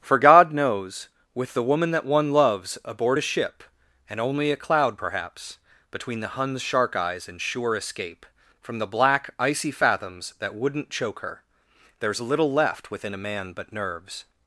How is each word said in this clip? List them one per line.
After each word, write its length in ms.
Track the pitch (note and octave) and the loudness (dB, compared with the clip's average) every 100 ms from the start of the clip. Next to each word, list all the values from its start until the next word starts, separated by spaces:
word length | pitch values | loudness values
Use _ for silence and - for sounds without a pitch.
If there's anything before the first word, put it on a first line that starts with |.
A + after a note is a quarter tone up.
For 160 | - C3+ | 2 6
God 340 | C#3+ E3+ E3+ | 10 10 8
knows, 560 | D3 C#3 G2+ F#2+ - - _ _ | 2 0 0 -6 -12 -16 _ _
with 200 | A#2+ B2+ | -6 -4
the 100 | C3 | -2
woman 280 | A#2+ D3 E3 | 2 2 2
that 140 | E3 | -2
one 280 | C3+ D3 D3+ | 2 2 4
loves 440 | D3 C3+ G2+ F#2+ - | 6 6 4 -6 -12
Aboard 360 | - A2 A#2+ C#3 | -12 -2 0 2
a 40 | |
ship, 420 | - F3 G#2 _ - _ _ _ _ | 0 -2 -2 _ -20 _ _ _ _
and 100 | G#2+ | -4
only 320 | B2 C#3+ D3 | -2 0 -2
a 60 | C#3+ | -2
cloud 400 | - D#3 C3+ G#2 | 0 2 2 -2
perhaps 640 | F#2 F#2 F2 - - - _ _ _ | -6 -4 -8 -14 -16 -18 _ _ _
Between 280 | - - A2+ | -12 -8 -8
the 100 | A2 | -8
Hun's 320 | C3 C3+ C3 | -6 -4 -4
shark 340 | - C3 A#2+ G2 | -2 0 0 0
eyes 320 | F2 F2+ - | -4 -4 -12
and 140 | F2 | -8
sure 340 | - B2+ A#2+ G#2+ | -6 -4 -2 -2
escape 500 | - - F2+ - - _ _ _ | -4 -8 -10 -12 -20 _ _ _
From 180 | - A#2 | -12 -6
the 80 | G#2 | -4
black 460 | A2 C3+ C#3 - - | 2 2 2 -4 -2
icy 320 | C3 D3 D#3 | -2 0 -6
fathoms 640 | - B2+ G2 G2 F2+ - - | 2 2 2 -4 -12 -16 -8
that 160 | G2+ G#2 | -8 -4
wouldn't 360 | C3+ D3 - | -4 -4 -8
choke 280 | - A#2 - | -6 -6 -6
her, 220 | - - _ _ _ _ _ _ | -12 -12 _ _ _ _ _ _
There's 220 | G#2+ G2+ | -4 -2
little 320 | A#2 D3+ D#3 | -2 2 2
left 380 | C#3 C#3 - - | 2 0 -2 -10
within 220 | G2+ G#2+ | -10 -8
a 40 | G2 | -8
man 360 | G#2 G#2 F#2 | -6 -8 -8
but 200 | F2+ F#2 | -12 -10
nerves. 520 | G#2+ G2 E2+ F#2+ - - _ | -6 -6 -8 -12 -16 -18 _